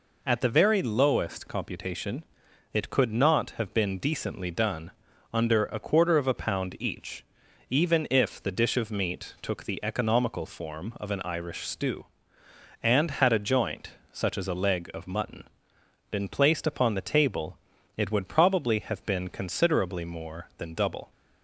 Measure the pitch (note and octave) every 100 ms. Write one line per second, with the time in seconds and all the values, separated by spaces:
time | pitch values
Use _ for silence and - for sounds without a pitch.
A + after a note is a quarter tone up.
0 | _ _ - B2 B2 B2+ G3+ G#3+ C3 G#2+
1 | C#3+ A#2+ E2+ - - G2+ E2+ F2 F#2 F2+
2 | G2+ B2+ - _ _ _ _ G#2+ - -
3 | B2 A2 D3 C#3+ G2+ - G#2 A2+ G#2 F#2+
4 | C#3+ D#3+ - - F2+ E2+ A2 D#2+ E2 _
5 | _ _ _ A2+ A#2 A2+ G#2+ A2 - D#3
6 | E3 D#3+ C3 B2 - G2 F#2 - A#2 -
7 | - - _ _ _ _ _ C3 E3+ D#3+
8 | D#3 C3 A2 - G2+ F#2+ A#2 B2+ A2+ G#2
9 | F#2 E2+ - - - G#2+ - G2 A2 -
10 | A2 A#2+ B2 - D#2+ - D#2+ D#2 F#2 A2+
11 | G2+ G2 F2+ E2+ E2+ - - - C#3 -
12 | - _ _ _ - - - - A#2 B2+
13 | C3 - B2+ A2+ G#2 B2+ F2+ - - -
14 | _ - G#2+ - F#2 F2+ G2 F#2 E2+ E2+
15 | F2+ G2+ - - - _ _ _ _ _
16 | _ G2+ G2 - C#3+ D#3+ - - A#2+ G2
17 | - D3+ C#3+ E2 D#2+ - _ _ _ -
18 | G2+ G#2 F#2 - F3+ F#3 B2+ G#2+ - G2
19 | - F#2 F2+ - F#2+ - E3+ C#3 F#2 F#2
20 | E2+ E2 D#2+ D#2+ - - E2 E2 G2 D#2+
21 | - _ _ _